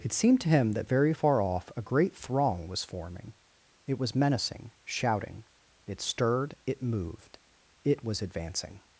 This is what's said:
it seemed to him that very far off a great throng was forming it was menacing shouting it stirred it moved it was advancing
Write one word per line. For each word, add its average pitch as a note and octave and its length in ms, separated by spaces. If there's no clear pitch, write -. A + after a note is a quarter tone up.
it - 100
seemed B3+ 280
to E3+ 80
him C3 220
that G#2 160
very C#3+ 260
far C#3+ 300
off F2+ 340
a - 60
great C#3+ 340
throng A#2+ 520
was F#2 180
forming F2+ 480
it C3+ 120
was B2+ 180
menacing - 560
shouting A2 600
it F#2+ 120
stirred B2+ 540
it - 160
moved G#2 560
it C#3+ 220
was G#2+ 160
advancing E2+ 640